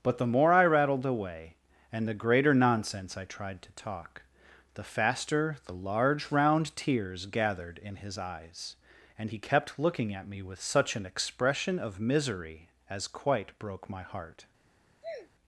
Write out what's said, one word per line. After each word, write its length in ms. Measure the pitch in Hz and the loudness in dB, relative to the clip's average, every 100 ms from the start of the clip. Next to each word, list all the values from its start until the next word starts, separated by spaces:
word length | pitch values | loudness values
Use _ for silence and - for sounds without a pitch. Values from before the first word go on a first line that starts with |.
But 140 | 127 120 | 0 0
the 100 | 120 | 2
more 240 | 123 160 | 4 6
I 140 | 180 | 8
rattled 400 | 180 151 147 139 | 8 6 4 2
away, 480 | 135 120 95 82 82 _ _ _ _ | 0 -2 -4 -10 -14 _ _ _ _
and 160 | 113 113 | -4 -4
the 80 | |
greater 400 | 104 113 123 147 | -2 4 6 8
nonsense 600 | 131 123 113 101 101 92 101 | 8 6 4 0 -8 -10 -12
I 80 | |
tried 360 | 92 - 98 95 | -12 -10 -10 -10
to 100 | - | -16
talk, 500 | - 110 92 80 - _ _ - - _ | -12 -8 -8 -10 -20 _ _ -20 -20 _
the 100 | - | -14
faster 760 | - - 110 127 - 151 156 147 | -8 2 2 2 -2 -2 -2 -6
the 80 | - | -12
large 580 | 90 95 107 131 147 - | -10 -4 2 2 2 0
round 440 | 147 147 156 156 | 2 4 4 0
tears 520 | - - 123 95 92 98 | -4 -2 -2 -2 -8 -6
gathered 520 | 113 107 92 87 82 | 0 0 -2 -10 -12
in 140 | 101 98 | -12 -12
his 200 | 101 95 | -10 -8
eyes, 580 | 90 82 82 82 - - _ - _ - | -8 -10 -14 -14 -16 -16 _ -20 _ -10
and 100 | |
he 140 | 110 107 | -8 -8
kept 400 | - 143 - - | 2 2 2 -2
looking 340 | 160 170 110 | -2 0 -4
at 140 | 98 98 | -6 -10
me 160 | 98 | -10
with 180 | 95 92 | -10 -10
such 340 | - 143 135 | 0 2 2
an 100 | 113 | -4
expression 760 | 92 - - - 127 143 - 180 | -8 -6 -8 0 0 0 -4 -4
of 220 | 110 92 | -4 -4
misery 680 | 113 151 139 92 80 80 85 _ _ | 0 0 0 -6 -10 -16 -20 _ _
as 180 | 98 - | -10 -8
quite 500 | - 143 123 95 _ | -4 0 0 -2 _
broke 320 | 104 95 - | -12 -12 -12
my 140 | 95 | -12
heart. 440 | 90 101 80 - - _ _ _ _ _ 659 571 349 _ | -10 -12 -12 -18 -20 _ _ _ _ _ -14 -14 -16 _